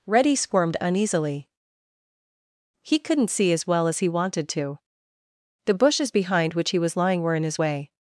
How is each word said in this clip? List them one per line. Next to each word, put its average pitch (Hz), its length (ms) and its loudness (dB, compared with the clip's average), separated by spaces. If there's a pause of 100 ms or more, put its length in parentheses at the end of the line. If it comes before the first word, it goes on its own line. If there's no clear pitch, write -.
Reddy 262 280 4
squirmed 175 460 0
uneasily. 175 680 -2 (1300)
He - 180 0
couldn't 302 320 0
see 185 200 2
as 165 160 0
well 170 200 2
as 165 120 -2
he 185 100 0
wanted 170 400 -2
to. 143 300 -6 (840)
The 208 100 2
bushes 277 360 2
behind 180 440 0
which 165 160 -2
he 185 100 0
was 170 180 -2
lying 180 240 0
were 165 140 0
in 160 80 -2
his 156 160 -4
way. 147 360 -4 (140)